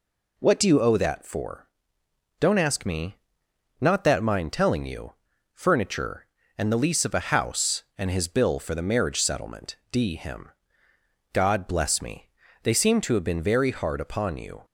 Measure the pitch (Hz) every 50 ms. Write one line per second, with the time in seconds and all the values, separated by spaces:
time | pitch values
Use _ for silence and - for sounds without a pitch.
0 | _ _ _ _ _ _ _ _ 123 190 - - 196 196 151 135 110 120 113 98
1 | 90 78 69 - - - - 80 62 50 50 - - _ _ _ _ _ _ _
2 | _ _ _ _ _ _ _ _ - 175 214 202 165 143 - - - 98 82 78
3 | 80 92 - _ _ _ _ _ _ _ _ _ _ _ _ _ 123 160 196 190
4 | - 156 135 92 110 110 104 95 85 76 - - 190 190 110 76 69 67 64 57
5 | 57 60 _ _ _ _ _ _ _ _ _ - - 180 175 127 95 - - -
6 | 65 55 50 - _ _ _ _ _ _ _ - 104 107 113 117 135 170 170 -
7 | - - - 90 - - 151 120 65 - - - - - - - _ _ _ -
8 | 98 92 90 95 85 85 _ 131 123 92 73 69 - - 82 80 85 95 113 123
9 | 98 73 69 - - - 71 - 53 57 57 53 - - - _ _ _ - 123
10 | 120 98 80 - - 78 62 53 50 - _ _ _ _ _ _ _ _ _ _
11 | _ _ _ _ _ _ - 104 92 98 107 104 90 - 90 85 73 - - -
12 | - 58 50 - _ _ _ _ _ - _ _ _ - 117 - - 214 226 220
13 | - - 123 101 82 90 85 85 80 101 113 127 139 131 113 - - 80 71 71
14 | 73 _ - 104 104 95 78 64 55 50 50 53 - _